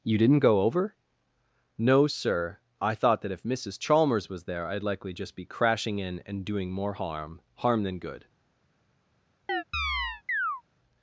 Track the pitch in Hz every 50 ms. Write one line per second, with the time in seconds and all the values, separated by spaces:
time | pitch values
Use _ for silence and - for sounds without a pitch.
0 | _ 113 110 101 113 120 147 143 123 120 107 98 95 110 135 175 190 208 _ _
1 | _ _ _ _ _ _ _ _ _ _ _ _ _ _ _ - 113 123 131 139
2 | 147 147 - - - 117 95 87 85 85 85 _ _ _ _ _ 101 107 110 -
3 | - 123 110 - - 101 92 87 - 113 127 127 - 104 95 - - - 151 160
4 | 160 143 120 104 92 - 95 85 - - 87 85 85 85 98 101 101 101 98 95
5 | - 98 90 - 98 90 _ - 90 _ - - 120 113 113 104 - 113 104 101
6 | 95 92 90 85 - - 104 98 95 104 104 101 92 90 92 98 98 101 98 -
7 | 98 82 78 76 78 78 80 - _ _ _ - - 123 117 110 101 95 92 87
8 | 82 78 67 60 - _ _ _ _ _ _ _ _ _ _ _ _ _ _ _
9 | _ _ _ _ _ _ _ _ _ - 392 359 - _ - 1077 1077 1077 1077 1047
10 | 988 906 906 855 831 - - 1077 1077 1077 1077 1017 _ _ _ _ _ _ _ _